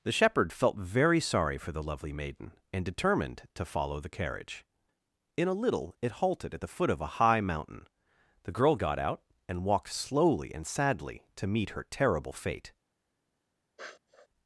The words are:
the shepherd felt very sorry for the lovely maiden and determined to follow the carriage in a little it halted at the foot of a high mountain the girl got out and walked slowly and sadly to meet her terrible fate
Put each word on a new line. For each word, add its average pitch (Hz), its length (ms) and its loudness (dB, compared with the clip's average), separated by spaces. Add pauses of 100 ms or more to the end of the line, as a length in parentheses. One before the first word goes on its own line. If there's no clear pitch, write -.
the 110 80 -2
shepherd 117 400 4
felt - 260 2
very 127 420 4
sorry 76 400 2
for - 120 -8
the 76 120 -4
lovely 76 280 -6
maiden 71 420 -8 (200)
and 95 100 -2
determined 92 600 -2 (100)
to - 120 -4
follow 71 340 -2
the 78 100 -10
carriage - 560 -8 (720)
in 175 100 2
a 185 60 2
little 139 480 0
it 120 220 -2
halted - 320 -2
at 78 80 -6
the 95 100 -8
foot 175 180 0
of 78 120 0
a - 180 -6
high 113 220 6
mountain 85 440 -4 (580)
the 95 100 -8
girl 131 240 4
got 76 200 0
out 80 240 -2 (280)
and 90 160 -4
walked 101 260 2
slowly 127 640 2
and 80 120 -8
sadly 82 600 -2 (100)
to 98 120 -4
meet 104 240 0
her - 140 -8
terrible 78 460 0
fate - 400 -8 (1700)